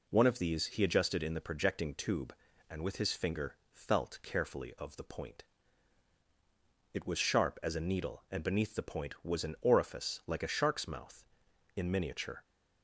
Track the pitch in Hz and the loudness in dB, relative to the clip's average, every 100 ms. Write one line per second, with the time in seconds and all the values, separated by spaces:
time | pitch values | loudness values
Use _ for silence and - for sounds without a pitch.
0 | _ 104 123 117 85 80 - - 95 95 | _ 6 6 4 0 0 -2 2 4 4
1 | 90 90 80 80 - 78 98 - 76 71 | 4 0 -2 -4 -4 0 0 0 -6 -4
2 | - 87 64 - _ _ _ 80 90 - | -2 -2 -4 -12 _ _ _ -6 -6 -2
3 | 104 - 87 80 69 - _ - - 101 | -4 -2 -4 -2 -6 -8 _ -20 0 0
4 | 65 - - 92 76 71 62 - - - | 0 -12 -4 -2 -2 -6 -10 -8 -10 -10
5 | - - 69 - - _ _ _ _ _ | -10 -8 -10 -12 -20 _ _ _ _ _
6 | _ _ _ _ _ _ _ _ _ 101 | _ _ _ _ _ _ _ _ _ -6
7 | 92 85 - 127 87 - 82 80 85 95 | -2 0 4 4 4 0 -2 0 0 0
8 | - - _ 92 80 98 110 - - 82 | -2 -8 _ -4 0 2 0 -2 -4 -6
9 | 73 - - 85 78 80 123 113 - - | -6 -8 -2 -2 -2 0 6 6 6 -6
10 | - - - 82 80 - 147 - - 67 | -8 -8 -4 -4 -2 2 0 0 -8 -8
11 | 62 - - _ _ _ _ - 90 92 | -10 -20 -20 _ _ _ _ -4 0 0
12 | 78 - - - _ _ _ _ | -2 -4 -8 -10 _ _ _ _